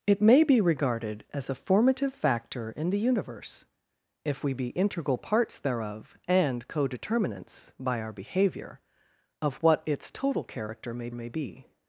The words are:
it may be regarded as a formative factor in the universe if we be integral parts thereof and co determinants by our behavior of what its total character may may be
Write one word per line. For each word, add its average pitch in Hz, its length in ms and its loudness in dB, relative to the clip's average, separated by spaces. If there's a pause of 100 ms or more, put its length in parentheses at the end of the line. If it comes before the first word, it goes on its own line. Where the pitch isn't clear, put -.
it 202 140 4
may 233 220 8
be 285 160 6
regarded 120 720 0
as 143 180 -6
a 135 60 -2
formative 262 580 2
factor 117 580 -2
in 160 180 -4
the 202 100 0
universe 202 640 -4 (600)
if 143 180 -2
we 139 100 0
be 123 160 -2
integral 156 480 0
parts - 420 -2
thereof 110 580 -6 (100)
and 143 400 0
co 147 200 0
determinants 127 920 -4
by 127 220 -2
our 110 100 -8
behavior 165 720 -2 (600)
of 147 200 -2
what 160 240 4
its 147 240 -4
total 262 340 -2
character 113 500 -8
may 120 180 -6
may 120 160 -8
be 123 380 -8 (220)